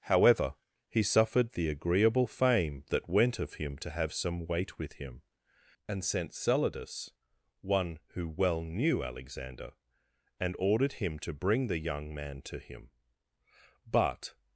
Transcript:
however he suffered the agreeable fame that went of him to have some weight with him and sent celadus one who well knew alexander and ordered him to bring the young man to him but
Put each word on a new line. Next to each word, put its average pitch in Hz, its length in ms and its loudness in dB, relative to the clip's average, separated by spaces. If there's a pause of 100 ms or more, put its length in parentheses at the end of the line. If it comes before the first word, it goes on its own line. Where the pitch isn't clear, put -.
however 95 540 4 (340)
he 110 140 2
suffered 117 480 4
the 82 180 0
agreeable 104 580 2
fame 87 640 0
that 73 200 -2
went 110 300 2
of 82 160 -4
him 71 240 -4
to - 100 -8
have 80 240 -4
some 87 320 -4
weight 85 340 -4
with 78 140 -6
him 64 280 -10 (680)
and 98 160 -4
sent 87 300 -2
celadus 117 800 -2 (500)
one 92 380 0 (100)
who 87 180 -4
well 82 340 0
knew 90 420 -2
alexander 64 720 -8 (680)
and 90 180 0
ordered 113 360 2
him 80 260 -4
to 82 140 -6
bring 107 340 0
the 92 100 0
young 76 380 -4
man 71 280 -6
to - 160 -10
him 57 320 -16 (960)
but 101 460 2 (220)